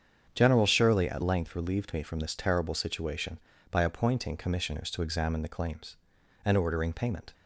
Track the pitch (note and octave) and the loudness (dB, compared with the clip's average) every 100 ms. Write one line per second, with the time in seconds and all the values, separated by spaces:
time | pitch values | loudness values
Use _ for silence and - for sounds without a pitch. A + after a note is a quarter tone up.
0 | _ _ _ - B2 B2 G#2 - A2+ G#2 | _ _ _ 4 6 6 4 6 4 4
1 | F2 D2+ F2 F2+ D#2+ E2+ F2 G2 - D#2+ | 2 0 0 0 -2 -4 -2 -2 -2 -8
2 | D2 E2 D#2 - G2 F2+ E2 D#2+ E2 - | -6 -6 -6 -2 0 2 0 -4 -6 -4
3 | D#2+ D2+ - F2 _ _ _ F2+ E2+ - | -6 -6 -8 -10 _ _ _ 0 0 0
4 | A#2 B2+ - D#2+ F#2 F2+ - D2+ - - | 0 0 -4 -6 -4 -4 -4 -6 -8 -6
5 | D#2+ E2+ D#2+ D#2+ D#2 - E2+ - - - | -4 -2 -2 -2 -4 -6 -6 -6 -14 -20
6 | _ _ _ _ G#2 G2+ E2+ D#2+ E2 - | _ _ _ _ 2 2 2 0 -2 -2
7 | A#2+ F#2 - _ | -4 -4 -10 _